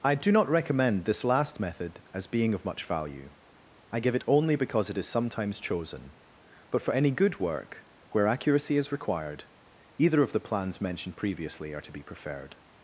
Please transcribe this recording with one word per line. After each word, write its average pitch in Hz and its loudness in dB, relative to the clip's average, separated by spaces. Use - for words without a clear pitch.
I 143 4
do 196 2
not 208 4
recommend 131 2
this 107 2
last 131 2
method 87 -6
as 95 -4
being 113 2
of 90 -8
much - -4
value; 71 -6
I 120 -2
give 120 2
it 117 0
only 151 4
because 120 0
it 101 -4
is 92 -2
sometimes 113 -2
chosen; 73 -6
but 127 2
for - -2
any 139 4
good 190 2
work, 78 -4
where 104 4
accuracy 143 2
is 143 -2
required, 82 -4
either 151 6
of 123 2
the 107 2
plans 95 -2
mentioned 90 -4
previously 80 -4
are 73 -8
to - -12
be 76 -12
preferred. 71 -12